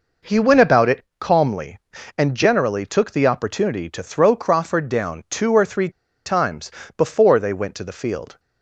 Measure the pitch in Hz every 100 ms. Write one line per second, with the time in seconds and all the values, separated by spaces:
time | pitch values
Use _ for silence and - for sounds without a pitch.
0 | _ _ - 214 226 277 156 123 117 131
1 | _ _ - 170 143 95 71 90 _ -
2 | - - 143 127 196 233 123 101 101 -
3 | 220 147 135 120 107 - 202 107 85 -
4 | - - 185 226 - 165 165 170 143 120
5 | 95 80 _ - 226 226 190 - 185 _
6 | _ _ - 185 123 78 - - - -
7 | 156 - 214 120 101 95 98 - 92 -
8 | 120 85 - - _ _